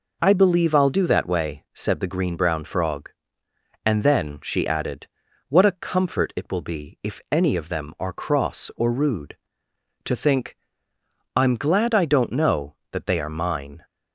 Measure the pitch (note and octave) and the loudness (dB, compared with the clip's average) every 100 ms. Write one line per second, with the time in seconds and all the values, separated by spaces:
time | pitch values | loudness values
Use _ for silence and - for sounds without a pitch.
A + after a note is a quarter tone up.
0 | _ _ F3 F#3+ F#3+ F3 E3 D3 C#3 D3 | _ _ 2 6 4 4 4 4 4 2
1 | E3+ F#2+ - F2 D#2 D2+ _ - - E2+ | 2 2 2 0 0 -6 _ -4 -2 0
2 | F#2 F#2 F2+ E2+ F2 D#2+ E2 F#2+ E2 D2 | -2 -2 -2 0 0 0 -4 -2 -2 -4
3 | - _ _ _ _ _ _ _ - G#2+ | -10 _ _ _ _ _ _ _ 0 2
4 | B2 C3 D2+ D2+ - F#2+ - D#2+ D2+ C#2+ | 2 0 -2 -8 -4 -2 -2 -2 -4 -8
5 | - _ _ _ _ D3 G3+ - - F3+ | -14 _ _ _ _ 2 2 0 -4 -2
6 | F#3 - E2 - - F#2 D#2+ D#2+ D2 - | -2 -2 -2 -4 -6 -6 -4 -8 -8 -10
7 | A2 - _ D#3 F3+ F2+ D#2 E2 D2 - | -8 -8 _ 0 2 0 -2 -6 -6 -6
8 | F#2 - - D3 E2+ - - - A#2+ B2 | -8 -6 -2 0 0 -2 -6 -2 -2 0
9 | D3 F#2+ C#2+ - _ _ _ _ _ _ | -2 -2 -8 -16 _ _ _ _ _ _
10 | - B2+ D3+ C3+ - _ _ _ _ _ | -6 -2 0 0 -2 _ _ _ _ _
11 | _ _ _ - C3 A#2+ C#3+ F#3+ A#3 A3 | _ _ _ 0 2 2 2 2 2 2
12 | D#3 C#3 A#2+ C3 D#3 D#2+ D2 _ _ F2+ | 4 2 2 0 2 0 -2 _ _ -6
13 | - F2 D2+ D#2 F2 D2+ C#2 D2+ _ _ | -2 -2 -2 -2 -2 -4 -8 -16 _ _
14 | _ | _